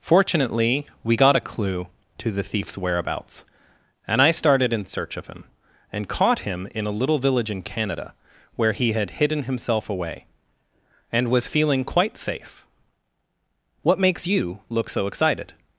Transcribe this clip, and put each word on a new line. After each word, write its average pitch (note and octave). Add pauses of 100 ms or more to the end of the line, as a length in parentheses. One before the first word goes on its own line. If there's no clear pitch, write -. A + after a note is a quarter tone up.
Fortunately, C#3 (160)
we A#2
got C#3
a G2+
clue F#2 (280)
to -
the G2
thief's -
whereabouts, F2 (640)
and A2
I D3+
started C3
in G#2
search -
of F2
him, - (480)
and G#2
caught A3+
him F#2+
in G#2+
a G#2
little C#3+
village B2+
in G2
Canada G2+ (420)
where A2
he A2+
had G#2+
hidden D3+
himself A#2
away, F2+ (880)
and A#2+
was B2
feeling D3
quite F#3
safe - (1200)
What E3
makes F#3
you G#2+ (100)
look A#2
so G2+
excited?" G2+ (260)